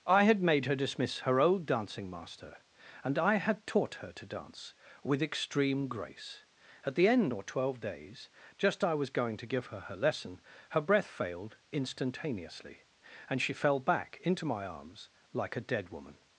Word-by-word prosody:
I 195 +3 +8
had 215 -1 +7
made 150 -6 +5
her 140 +1 +2
dismiss 135 -2 -1
her 130 0 +3
old 175 +1 +5
dancing 100 -4 -2
master, 85 -2 -13 0.5
and 135 +2 0
I 205 +2 +5
had 215 +1 0
taught 210 -3 +1
her - - -11
to - - -13
dance - - -11 0.3
with 140 +2 +1
extreme 140 -3 0
grace. - - -9 0.4
At 140 -1 -4
the 180 +2 +7
end 240 -1 +5
or 95 - -5
twelve 130 +3 -2
days, 110 - -10 0.3
just 200 0 +2
I 180 -5 +4
was 140 -4 -1
going 115 -5 -1
to 120 - -11
give 125 +1 -2
her - - -10
her - - -10
lesson, 90 0 -1 0.3
her 160 - +2
breath 200 +6 +4
failed 90 +5 -7 0.2
instantaneously, 130 - -5 0.5
and 130 -2 0
she 140 - +2
fell 140 0 +2
back 175 +6 0
into 180 0 0
my 105 -10 -3
arms 70 -6 -14 0.2
like - - -4
a - - -6
dead - - -2
woman. - - -14
140 Hz, 180 wpm, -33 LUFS, 125-175 Hz, 0.5 s, I